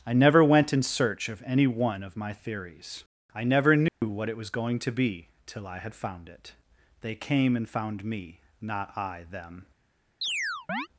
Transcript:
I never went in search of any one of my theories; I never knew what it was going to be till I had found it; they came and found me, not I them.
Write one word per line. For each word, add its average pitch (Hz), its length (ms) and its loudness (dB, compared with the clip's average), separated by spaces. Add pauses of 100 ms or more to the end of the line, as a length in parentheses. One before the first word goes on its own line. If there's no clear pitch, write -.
I 117 80 -4
never 147 300 8
went 151 300 6
in 139 100 2
search - 460 -2
of 107 160 -12
any 131 220 4
one 113 360 -2
of 98 140 -14
my 104 160 -6
theories; 95 680 -12 (320)
I 107 80 -6
never 139 320 6
knew 151 340 0
what 107 220 -4
it 110 80 -8
was 110 120 -10
going 117 300 -4
to 127 120 -4
be 110 360 -4 (180)
till 101 220 -12
I 90 120 -12
had - 140 -10
found 90 360 -10
it; - 240 -20 (480)
they 113 140 -6
came 131 400 2
and 113 120 -4
found 107 360 -6
me, 95 360 -8 (220)
not 104 360 -8
I 90 320 -8
them. 87 360 -14 (1300)